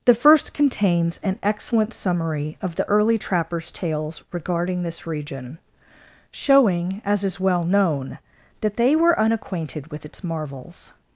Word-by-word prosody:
The 245 - +7
first 295 +6 +5
contains 185 -12 +1
an 190 -1 -1
excellent 215 +2 +1
summary 160 -4 -1
of 180 -4 -4
the - - -1
early 210 +2 +3
trappers' 170 -3 -2
tales 155 -2 -4
regarding 175 +1 -2
this 170 -1 -5
region, 150 -3 -6 0.7
showing, 200 -9 +3
as 205 0 +1
is 190 -1 -1
well 180 -2 +1
known, 170 -8 +1 0.4
that 215 -1 -1
they 250 +5 +4
were 335 +1 +4
unacquainted 175 -9 -2
with 150 - -8
its 150 - -8
marvels. 155 -6 -6
180 Hz, 140 wpm, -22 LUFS, 160-210 Hz, 0.7 s, The